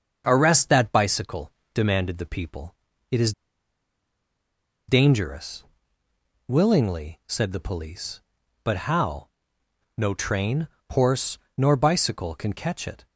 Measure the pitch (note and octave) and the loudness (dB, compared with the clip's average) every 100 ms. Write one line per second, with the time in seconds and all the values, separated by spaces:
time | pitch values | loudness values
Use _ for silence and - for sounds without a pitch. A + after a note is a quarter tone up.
0 | _ _ B2+ B2+ D#3 D#3+ - C#3 A#2 A2+ | _ _ 2 4 6 4 4 2 4 2
1 | G#2 - G#2+ E2+ - _ _ - G#2+ G2 | 2 -2 -4 -8 -10 _ _ -2 2 0
2 | F#2+ F2 F2 - E2 C#2+ D#2+ _ _ _ | -2 -6 -8 -6 -8 -10 -14 _ _ _
3 | _ B2 A#2 G2+ _ _ _ _ _ _ | _ 0 0 -2 _ _ _ _ _ _
4 | _ _ _ _ _ _ _ _ - B2+ | _ _ _ _ _ _ _ _ 0 4
5 | C#3+ A#2 E2+ C#2 - - _ _ _ _ | 6 4 0 -8 -14 -16 _ _ _ _
6 | _ _ _ _ - C3+ G#3 G3 G#2+ E2+ | _ _ _ _ -2 2 4 4 2 -2
7 | D#2 D#2+ - - G#2+ F#2 - F2 D#2+ F2 | -8 -14 -10 -4 -2 -2 -6 -6 -8 -12
8 | - - _ _ _ _ - G2 - E3+ | -14 -14 _ _ _ _ -4 -4 -2 -2
9 | A2 D2 - _ _ _ _ _ _ - | -2 -6 -16 _ _ _ _ _ _ -4
10 | G#2 G2 - G2+ G2+ C#3 D#3+ _ _ - | -2 -2 -2 -2 0 -2 -4 _ _ 0
11 | B2+ C3 - - _ - C#3 C#3+ D3 F3 | 2 0 -4 -8 _ -2 2 4 2 2
12 | - - F2 D#2+ G#2 - E3+ F3+ - - | -2 -4 -8 -6 -6 -4 -6 -8 -12 -14
13 | _ | _